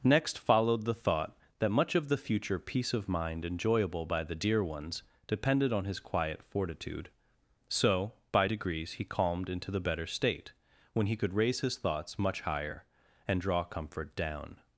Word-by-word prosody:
Next 145 +5 +6
followed 110 0 +5
the 115 0 +1
thought 115 - 0 0.2
that 110 - +3
much 150 +9 +3
of 170 -5 +3
the 145 0 +3
future 105 -5 -1
peace 125 +7 -2
of 110 -4 -1
mind 85 -2 -2
enjoyable 90 -1 +1
by 80 -2 0
the 85 +2 -6
dear 105 +5 +3
ones, 80 -1 -5 0.2
depended 135 -1 +3
on 100 -3 +1
his 100 -2 -3
quiet 80 -1 -2
fortitude. 95 -6 -5 0.6
So, 95 +5 +3 0.2
by 95 - +6
degrees 90 -6 -2
he - - -5
calmed 90 +1 0
into 90 +1 -5
the 100 -1 -1
better 80 -2 -1
state, - - 0 0.4
when 110 -3 +2
he 115 +1 0
could 100 -3 -1
raise 110 +5 +3
his 130 -2 0
thoughts 75 - -3
much - - 0
higher, 75 0 -3 0.4
and 95 -2 +2
draw 90 -2 +1
comfort 80 -3 -8
down. 75 -3 -5
95 Hz, 175 wpm, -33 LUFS, 85-115 Hz, 0.6 s, Next